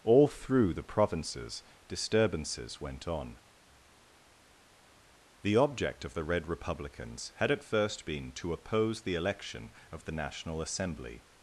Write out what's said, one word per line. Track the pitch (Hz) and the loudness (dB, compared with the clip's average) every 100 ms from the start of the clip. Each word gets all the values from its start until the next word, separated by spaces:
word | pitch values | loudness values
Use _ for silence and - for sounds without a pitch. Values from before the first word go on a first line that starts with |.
All | 110 123 147 | 10 10 8
through | - - 131 98 | 4 2 4 4
the | 78 | 2
provinces | - - 104 85 76 67 57 - - - - | -2 2 2 2 -6 -8 -10 -12 -14 -20 -12
disturbances | 90 - 110 110 85 73 - 57 - | -8 0 4 4 0 -6 -8 -10 -10
went | 71 65 - | -10 -8 -4
on. | 80 64 55 - - - - - - - - - - - - - - - - - - - - | -4 -6 -12 -20 -20 -20 -20 -20 -20 -20 -20 -20 -20 -20 -20 -20 -20 -20 -20 -20 -20 -20 -4
The | 101 | 4
object | 107 147 120 80 - | 4 4 2 -4 -2
of | 82 | -8
the | 85 | -6
Red | 78 87 80 | 0 -2 0
Republicans | 82 - 78 71 - 58 - - | -4 -4 -6 -6 -10 -12 -10 -12
had | - 117 | -2 0
at | 143 | 0
first | - 110 107 - | 0 2 2 -2
been | - 73 65 | -6 -6 -6
to | - 85 | -8 -6
oppose | 80 - 110 110 110 | -6 -2 0 2 0
the | 101 | -2
election | 85 92 101 - - 55 - - | 0 0 -4 -10 -12 -14 -18 -16
of | 80 | -12
the | - | -8
National | 80 71 - - 80 | -6 -6 -8 -8 -6
Assembly. | 78 - 92 71 60 58 - - | -4 -4 -4 -6 -10 -14 -20 -20